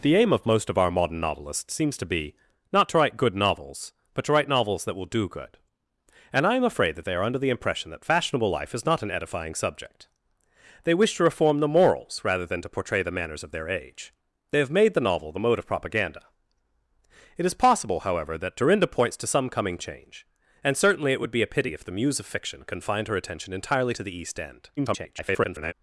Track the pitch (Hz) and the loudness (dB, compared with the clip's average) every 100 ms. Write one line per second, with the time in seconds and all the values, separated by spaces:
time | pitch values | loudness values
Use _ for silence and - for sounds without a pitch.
0 | 143 180 233 131 110 110 - 98 90 90 | 4 4 4 4 4 2 2 2 2 2
1 | 85 82 80 71 73 73 - - 156 - | 0 0 -4 -4 -8 -8 -8 -2 -2 -2
2 | 87 85 76 _ _ _ _ 196 196 170 | -4 -4 -4 _ _ _ _ 2 4 4
3 | 143 - 123 95 101 80 71 69 - _ | 2 2 0 4 2 2 -4 -14 -16 _
4 | _ - - 151 143 135 104 98 - 95 | _ -6 2 2 4 2 2 -2 -4 -8
5 | 90 120 98 - 65 _ _ _ _ _ | -4 -2 -2 -6 -14 _ _ _ _ _
6 | _ _ _ 135 175 254 247 - 90 80 | _ _ _ 0 2 2 0 2 0 0
7 | 87 90 107 127 135 120 - 82 - 78 | -4 -2 -2 0 -2 0 -2 -4 -8 -10
8 | - 165 165 135 110 78 73 123 160 165 | 0 0 0 0 0 0 -4 -4 0 0
9 | 104 90 82 87 80 78 92 78 - _ | -2 -6 -6 -8 -6 -4 -4 -6 -18 _
10 | - _ _ _ _ _ - - - 170 | -20 _ _ _ _ _ -20 -6 0 4
11 | 214 - 165 - 156 147 147 160 175 71 | 4 4 2 4 4 4 4 6 6 4
12 | - - 104 92 87 87 85 - - 101 | -4 -6 0 0 0 -4 -4 -8 -2 -2
13 | 87 90 80 78 80 80 80 92 65 - | 0 -4 -6 -8 -10 -8 -4 -6 -6 -18
14 | - _ _ _ _ 147 131 170 220 180 | -20 _ _ _ _ -2 2 4 4 4
15 | 113 85 78 87 120 107 - 90 87 110 | 2 0 -2 -2 0 0 0 -4 -2 -2
16 | 90 71 _ _ _ _ _ _ _ _ | -2 -6 _ _ _ _ _ _ _ _
17 | _ - - - 175 - 254 233 113 85 | _ -20 -18 -4 -4 4 4 4 0 -2
18 | 98 87 76 80 92 - 131 208 175 - | 0 -2 -2 -6 -6 0 2 4 2 2
19 | 120 - - 143 131 - 101 87 - 69 | 0 0 -2 0 0 -2 -4 -4 -10 -14
20 | - - _ _ _ _ 139 135 196 196 | -18 -20 _ _ _ _ -2 4 4 4
21 | 143 135 117 117 104 - 87 76 - 92 | 0 0 0 0 0 0 -4 -8 -8 -2
22 | 135 135 101 - - 69 - - - 104 | 0 -2 -6 -8 -8 -12 -10 -8 -4 -4
23 | 110 98 - 82 - 92 - 135 123 113 | -2 -4 -4 -12 -8 -10 -2 0 0 -4
24 | 98 87 82 - 76 62 - - 131 95 | -8 -10 -10 -10 -12 -14 -12 -6 -2 -4
25 | 87 - 82 95 - 85 80 - | -6 -10 -4 0 0 -2 -8 -8